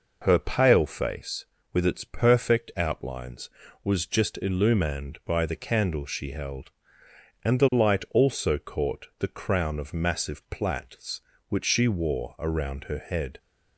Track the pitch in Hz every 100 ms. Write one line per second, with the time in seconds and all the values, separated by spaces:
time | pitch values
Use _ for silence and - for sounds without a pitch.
0 | _ _ - 87 - - 131 101 78 -
1 | 60 50 - - - _ _ 92 87 -
2 | - - 117 123 - 117 - - 82 -
3 | 65 64 64 60 - - - - 101 95
4 | - - 104 - 98 92 107 110 78 69
5 | 69 73 - 85 80 80 - 113 98 78
6 | 71 - 71 71 69 67 - _ _ _
7 | - - - _ 110 123 135 123 107 98
8 | - 113 135 - 87 73 - - 69 -
9 | - _ 101 - - 92 78 76 73 82
10 | 87 85 - 73 _ - 98 67 - -
11 | - - _ _ _ 98 - - 120 92
12 | 80 65 60 - 80 80 69 67 - 73
13 | - 87 69 - _ _ _